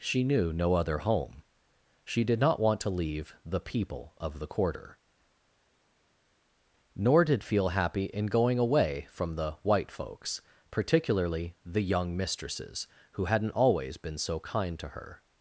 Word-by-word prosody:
She 130 -1 +2
knew 130 -11 +2
no 85 +2 +2
other 80 -3 +1
home; 75 - -1 0.6
she 115 - 0
did 115 0 +2
not 160 +5 +4
want 110 -1 +3
to - - -1
leave 80 -5 -4
"the - - -2
people" - - -5
of 80 -2 -7
the 75 - -7
quarter; - - -3 2.0
nor 130 - +6
did 145 - +1
feel 100 -4 +2
happy 95 +1 0
in 105 +2 -3
going 120 +3 +3
away 120 - +3
from 85 -3 -5
the 80 -1 -3
"white - - +2
folks," - - -7 0.3
particularly 90 - +1
the 90 +5 -1
"young 90 -3 0
mistresses," 95 -3 -4 0.3
who - - -2
hadn't 110 -1 +1
always 65 0 +3
been 80 -2 -9
so 80 +1 -2
kind 90 -7 -3
to - - -9
her. - - -14
95 Hz, 150 wpm, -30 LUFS, 80-115 Hz, 2.0 s, nor